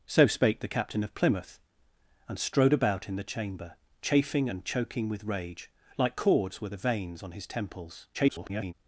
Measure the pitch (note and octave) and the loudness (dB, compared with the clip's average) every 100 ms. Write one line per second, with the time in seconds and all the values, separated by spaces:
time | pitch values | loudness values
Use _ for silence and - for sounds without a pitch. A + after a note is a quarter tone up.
0 | - - C3+ - A#2 A2 - B2+ G#2+ G#2+ | 2 6 6 6 2 2 -4 -4 -4 -6
1 | G#2 - E3+ G2 - - _ _ _ _ | -8 0 2 2 -4 -20 _ _ _ _
2 | _ _ - F#2+ - - C3+ C#3 A2+ F#2+ | _ _ -12 -8 0 4 6 6 2 0
3 | - G2 G2 A#2 G#2 F#2 F2 - _ _ | -4 -8 -6 -6 -6 -8 -12 -16 _ _
4 | - C#3+ C#3 D3 C3 F#2+ - B2+ A#2 B2 | 4 4 4 0 0 -4 -4 -4 -2 -2
5 | A2 G#2 G#2 G2 F2 F2 - _ _ - | -4 -4 -4 -4 -6 -12 -18 _ _ -2
6 | B2+ - G3+ D3 F#2 - G2+ F#2+ B2+ A2 | -2 2 4 4 2 -6 -8 -4 -2 -2
7 | F2+ E2+ F#2+ F2 - A#2+ G2+ - E2 - | -4 -8 -10 -12 -8 -6 -6 -10 -14 -16
8 | - - C#3 - - G2+ F#2+ - | -16 0 0 0 -6 -6 -6 -10